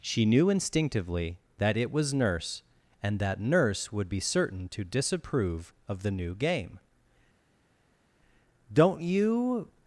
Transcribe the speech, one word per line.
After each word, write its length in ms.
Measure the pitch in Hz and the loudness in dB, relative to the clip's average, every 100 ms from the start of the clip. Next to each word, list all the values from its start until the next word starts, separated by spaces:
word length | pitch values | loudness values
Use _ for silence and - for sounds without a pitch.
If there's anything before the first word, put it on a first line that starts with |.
She 240 | - - | -2 2
knew 240 | 110 120 185 | 4 6 4
instinctively 880 | 196 - 160 156 110 87 87 85 87 _ - | 2 0 -2 0 -2 -2 -4 -4 -8 _ -2
that 180 | 104 110 | 0 2
it 140 | 120 | 0
was 220 | 147 143 | -2 -2
Nurse, 500 | 139 113 87 - - _ _ _ _ | 0 2 0 -6 -12 _ _ _ _
and 160 | 101 104 | -4 -2
that 200 | 98 92 | -2 -2
Nurse 520 | 110 175 123 95 - | 2 2 2 0 -6
would 180 | 104 92 | -6 -4
be 100 | 98 | -4
certain 480 | - 180 175 95 92 | -2 -2 -2 -6 -8
to 140 | - | -8
disapprove 880 | 90 127 - 180 - 139 95 82 85 _ - | -4 -2 -2 -4 -2 -2 0 -2 -8 _ -10
of 140 | 98 | -4
the 100 | 101 | -4
new 220 | 95 87 | -2 -4
game. 460 | 92 147 170 85 98 _ _ _ _ _ _ _ _ _ _ _ _ _ _ _ _ _ _ _ | -2 -2 -2 -6 -14 _ _ _ _ _ _ _ _ _ _ _ _ _ _ _ _ _ _ _
"Don't 260 | 107 175 170 | 6 6 4
you 720 | 170 190 214 233 247 240 - _ | 0 2 2 2 0 -2 -6 _